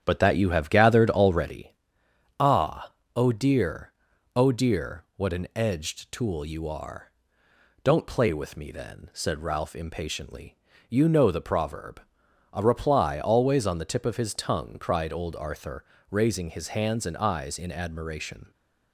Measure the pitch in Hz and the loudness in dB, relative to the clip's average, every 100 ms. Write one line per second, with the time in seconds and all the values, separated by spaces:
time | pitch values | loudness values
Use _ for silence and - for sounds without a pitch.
0 | - 85 98 85 98 82 73 104 113 113 | -2 2 4 4 2 2 4 6 8 8
1 | 113 - 98 85 73 - - _ _ _ | 6 6 4 4 -2 -8 -16 _ _ _
2 | _ _ _ - 143 113 78 - - _ | _ _ _ 0 4 4 2 -6 -16 _
3 | _ - 127 107 135 135 85 - - _ | _ 0 0 2 2 2 0 -4 -14 _
4 | _ _ _ 123 131 117 127 92 64 85 | _ _ _ 2 2 4 0 0 -4 -12
5 | _ - 95 87 90 - 113 87 78 - | _ -6 -4 -2 -6 -2 -2 -2 -6 -10
6 | - - 117 82 76 80 78 76 67 - | -16 -6 -4 -4 -6 -6 -6 -8 -10 -14
7 | - _ _ _ _ _ _ _ - 160 | -18 _ _ _ _ _ _ _ 2 2
8 | - - 110 76 69 - 73 - 62 50 | 2 0 2 2 -6 -10 -12 -12 -14 -16
9 | - - 95 76 80 76 78 - 82 - | -16 -6 -6 -4 -4 -4 -4 -8 -10 -8
10 | 78 - 71 60 - _ _ _ _ 120 | -8 -8 -10 -16 -18 _ _ _ _ 2
11 | 160 156 117 80 - 90 76 71 - - | 4 6 4 2 0 -2 0 -8 -16 -18
12 | _ _ _ _ _ - 110 117 147 139 | _ _ _ _ _ 0 2 2 2 4
13 | 78 71 - 120 131 139 104 85 82 - | 2 -2 2 4 4 2 0 -4 -4 -4
14 | 120 110 110 - - 98 57 50 - 85 | -2 -4 -6 -6 -4 -4 -4 -10 -2 -2
15 | 80 80 85 - 76 76 - 64 _ _ | -2 -6 -6 -6 -8 -8 -10 -12 _ _
16 | _ 101 113 95 82 85 85 107 107 113 | _ 0 0 0 -8 -8 -8 -4 -2 -2
17 | 92 80 107 82 69 - 87 78 87 80 | -4 -2 -2 -2 -6 -8 -8 -6 -8 -6
18 | 80 78 - - - _ _ _ _ | -8 -8 -10 -14 -20 _ _ _ _